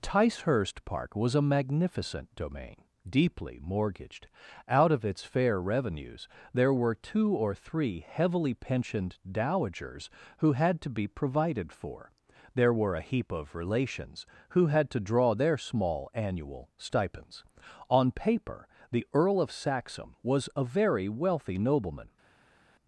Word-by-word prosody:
Ticehurst 195 - +2
Park - - -7
was 120 +6 +1
a 145 - +5
magnificent 140 +5 0
domain, 70 -4 -10 0.3
deeply 135 - +1
mortgaged. 100 +5 -4 0.4
Out 160 +2 +6
of 140 -7 +2
its 100 -3 -4
fair 125 -7 +1
revenues, 95 - -4 0.3
there 125 +2 +5
were 120 -3 +2
two 215 - +1
or 105 -2 0
three 120 - -4
heavily 165 -5 +1
pensioned 110 -7 -3
dowagers 95 - -3 0.3
who 155 -1 +5
had 165 +4 +2
to 155 - -6
be 110 -5 -3
provided 145 - -1
for, - - -13 0.4
there 120 -1 +5
were 105 -5 +1
a 80 - -7
heap 125 -3 -2
of 75 0 -7
relations 105 +9 -3 0.2
who 180 0 +5
had 155 -3 +3
to 130 - -1
draw 120 +3 +3
their 150 +8 +2
small 105 -7 -2
annual 85 - -6
stipends. - - -4 0.4
On 130 0 +6
paper, 220 - -2 0.2
the 120 -2 -1
Earl 185 +7 +5
of 165 - 0
Saxham 135 -5 -5
was 130 +1 0
a 140 -2 -1
very 135 - +2
wealthy 125 - -1
nobleman. 105 - 0
125 Hz, 135 wpm, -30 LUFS, 100-150 Hz, 0.4 s, Out